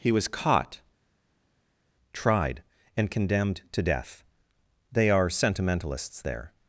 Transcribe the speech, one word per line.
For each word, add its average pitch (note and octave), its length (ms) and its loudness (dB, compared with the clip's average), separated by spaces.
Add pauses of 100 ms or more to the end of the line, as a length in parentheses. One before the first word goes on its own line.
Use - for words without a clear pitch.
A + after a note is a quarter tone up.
He A#2+ 100 2
was A2 160 2
caught, - 520 0 (1300)
tried, F2 500 0 (340)
and G#2+ 140 0
condemned G2+ 500 0 (120)
to F#2+ 100 -2
death. D2+ 400 -2 (680)
They A2 200 4
are F#2+ 180 4
sentimentalists F2+ 880 -2
there. - 360 -10 (140)